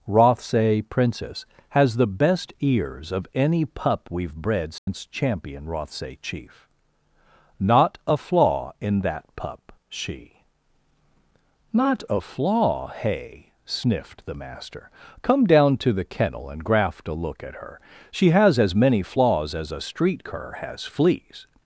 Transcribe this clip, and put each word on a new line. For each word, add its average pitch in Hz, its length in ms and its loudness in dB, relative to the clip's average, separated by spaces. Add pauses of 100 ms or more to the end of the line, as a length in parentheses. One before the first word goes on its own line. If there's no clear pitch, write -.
"Rothsay 110 720 4
Princess - 640 -2 (240)
has 135 280 2
the 120 100 4
best 143 520 0
ears 82 520 -2
of 92 240 -4
any 156 300 2
pup - 440 -4
we've 87 240 -6
bred 82 400 -4
since - 320 -10
Champion 73 600 -6
Rothsay 78 580 -8
Chief. - 440 -14 (920)
Not 120 480 4
a 156 100 0
flaw 90 640 0
in 101 200 0
that 80 220 -4 (120)
pup. - 360 -12 (180)
She" - 540 -14 (1300)
"Not 262 360 2
a 104 100 0
flaw, 131 680 -2
hey!" 65 640 -8 (120)
sniffed - 600 -4
the 82 80 -10
Master. - 560 -16 (320)
"Come 262 240 2
down 147 320 6
to 123 160 0
the 92 120 -2
kennel 69 440 -4
and 78 140 -10
graft 104 440 0
a 82 60 -6
look 78 300 -8
at - 140 -14
her. - 220 -16 (300)
She 180 220 4
has 185 260 6
as 101 160 4
many 110 300 4
flaws 90 500 0
as 80 180 -8
a 78 100 -8
street - 420 -4
cur - 300 -12
has - 300 -12
fleas." - 640 -2 (200)